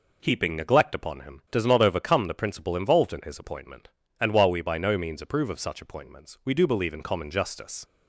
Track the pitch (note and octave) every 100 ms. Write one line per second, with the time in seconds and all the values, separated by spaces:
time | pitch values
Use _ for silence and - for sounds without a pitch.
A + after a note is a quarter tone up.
0 | _ _ - B2 F2 D#2+ D#2 C3+ - -
1 | E2+ C2+ C2+ C#2 _ A#2+ A#2 B2 G#2+ F2
2 | - D#3 F2+ - G#2+ - F2 F2 G2+ E3
3 | A#2 E2 - C#2+ - C#2+ C2 C2 _ _
4 | _ _ A2+ G#2+ F#2+ F2+ E2 E2 F#2+ G2+
5 | E2 D#2 - D3 C#3 E2 - - - D2+
6 | C2 C#2 D#2 - C3 C3+ F3 A2 F2 D2+
7 | - F2+ D2+ F2+ F2 - - - - _